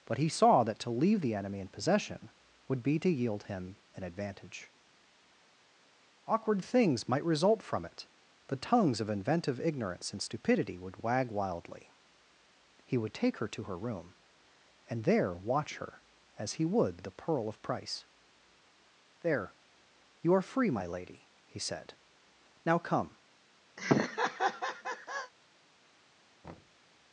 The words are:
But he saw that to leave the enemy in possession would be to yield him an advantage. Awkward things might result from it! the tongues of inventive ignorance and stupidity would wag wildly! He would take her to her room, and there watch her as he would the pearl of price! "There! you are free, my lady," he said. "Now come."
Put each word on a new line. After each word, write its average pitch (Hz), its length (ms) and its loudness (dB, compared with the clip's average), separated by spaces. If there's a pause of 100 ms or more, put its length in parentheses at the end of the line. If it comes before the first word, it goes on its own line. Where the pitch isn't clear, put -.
But 113 120 -2
he 156 120 2
saw 196 340 8
that 110 160 0
to - 100 -6
leave 175 320 4
the 117 140 0
enemy 98 240 -4
in 95 80 -8
possession 147 640 0 (360)
would 131 160 -2
be 147 160 2
to 185 100 2
yield 120 340 0
him 95 340 -8 (180)
an 95 80 -8
advantage. 92 680 -10 (1600)
Awkward 214 360 2
things 185 460 4
might 127 160 2
result 170 360 4
from 87 240 -4
it! - 220 -14 (400)
the 135 100 -2
tongues 175 420 4
of 104 100 -2
inventive 127 520 0
ignorance 120 500 -4
and 101 100 -8
stupidity 117 560 0
would 92 240 -12
wag 123 300 0
wildly! 95 600 -6 (920)
He 135 120 -2
would 110 160 -2
take 247 240 0
her 113 100 -2
to - 160 -8
her 101 140 -6
room, 92 360 -8 (760)
and 117 160 -4
there 160 280 4
watch 110 440 -2
her - 240 -12 (360)
as 107 160 -6
he 160 120 -2
would 147 380 0
the 98 80 -8
pearl 131 360 -2
of - 140 -10
price! - 440 -8 (1160)
"There! 135 340 -2 (680)
you 165 120 4
are 190 80 6
free, 247 280 0
my 101 160 -2
lady," 87 440 -10 (160)
he - 140 -14
said. - 340 -8 (720)
"Now 165 120 4
come." 131 380 -2 (4000)